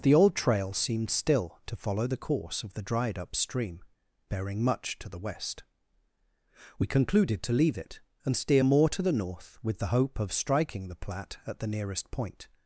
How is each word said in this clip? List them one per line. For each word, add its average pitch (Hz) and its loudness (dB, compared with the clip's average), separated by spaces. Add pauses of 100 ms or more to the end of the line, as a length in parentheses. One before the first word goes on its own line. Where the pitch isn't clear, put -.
The 139 6
old 190 6
trail 98 0
seemed 113 -2
still 113 0
to - -6
follow 107 -2
the 127 -2
course - -4
of 101 -12
the 107 -8
dried 113 -2
up 87 -10
stream, 101 -4 (460)
bearing 101 -2
much - -2
to - -12
the 90 -10
west. - -8 (1160)
We 104 2
concluded 135 2
to - -4
leave 143 2
it - -12 (240)
and 131 0
steer 135 4
more 139 6
to - -4
the 180 0
north 92 -4
with 110 -2
the 98 -4
hope 123 2
of 104 -2
striking 135 -2
the 87 -10
Platte - -8
at 113 -8
the 113 -2
nearest 104 -4
point. - -6 (160)